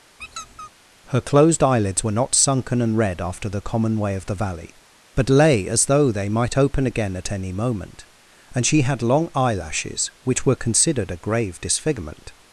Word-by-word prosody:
Her 125 Hz, -3 st, -1 dB
closed 150 Hz, +5 st, +4 dB
eyelids 105 Hz, -7 st, +2 dB
were 110 Hz, -, -2 dB
not 125 Hz, +6 st, 0 dB
sunken 130 Hz, -3 st, +3 dB
and 115 Hz, -2 st, 0 dB
red 100 Hz, -5 st, -1 dB
after 95 Hz, +5 st, -7 dB
the 100 Hz, 0 st, -7 dB
common 110 Hz, +1 st, -2 dB
way 100 Hz, -2 st, -3 dB
of 95 Hz, -3 st, -9 dB
the 105 Hz, -, -6 dB
valley, 90 Hz, -5 st, -8 dB, 0.4 s
but -, -, 0 dB
lay 135 Hz, -, +5 dB
as 115 Hz, 0 st, +4 dB
though 140 Hz, -2 st, +3 dB
they 100 Hz, -1 st, -5 dB
might 115 Hz, +3 st, -1 dB
open 140 Hz, 0 st, +2 dB
again 105 Hz, -5 st, -3 dB
at 90 Hz, -, -8 dB
any 95 Hz, -2 st, -7 dB
moment; 105 Hz, -1 st, -6 dB, 0.5 s
and 120 Hz, -1 st, 0 dB
she 155 Hz, +2 st, +4 dB
had 135 Hz, -2 st, -2 dB
long 145 Hz, +8 st, +1 dB
eyelashes, 120 Hz, -8 st, -2 dB
which 130 Hz, 0 st, -1 dB
were 135 Hz, -3 st, +3 dB
considered 115 Hz, -, +2 dB
a 90 Hz, -, -8 dB
grave 105 Hz, -3 st, -4 dB
disfigurement. -, -, -3 dB
115 Hz, 175 wpm, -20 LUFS, 100-130 Hz, 0.5 s, lay